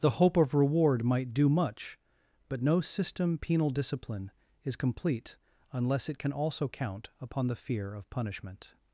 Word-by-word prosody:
The 150 - +5
hope 180 +3 +5
of 155 -5 +5
reward 140 -3 +4
might 125 0 +1
do 145 +5 +4
much, 145 -5 0 0.5
but 135 -2 -4
no 160 +6 +4
system 175 -1 -1
penal 160 -1 +1
discipline 125 -7 -4 0.3
is 135 -3 -3
complete 130 -1 -2 0.4
unless 125 +1 0
it 150 -3 -5
can 140 - -2
also 145 -2 -2
count 110 -6 -7
upon 130 0 -3
the 120 - -2
fear 105 -6 -5
of 100 -3 -13
punishment. 100 -4 -7
135 Hz, 160 wpm, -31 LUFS, 120-150 Hz, 0.5 s, The